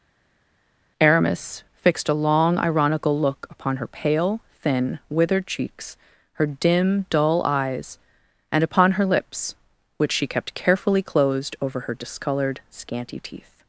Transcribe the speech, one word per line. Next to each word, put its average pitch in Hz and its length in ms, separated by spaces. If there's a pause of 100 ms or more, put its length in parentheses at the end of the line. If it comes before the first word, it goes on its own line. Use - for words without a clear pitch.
(1000)
Aramis 165 640 (100)
fixed - 320
a 151 60
long 156 440
ironical 151 640
look 139 300
upon - 280
her 127 100
pale, 175 540 (200)
thin, 131 380 (100)
withered 170 360
cheeks - 520 (360)
her 151 140
dim, 180 640
dull 160 360
eyes 135 520 (540)
and 156 100
upon 185 320
her 196 120
lips, - 500 (420)
which 147 140
she - 160
kept - 260
carefully 190 480
closed 139 600
over 131 200
her 120 140
discolored 139 640 (100)
scanty - 520
teeth. - 340 (140)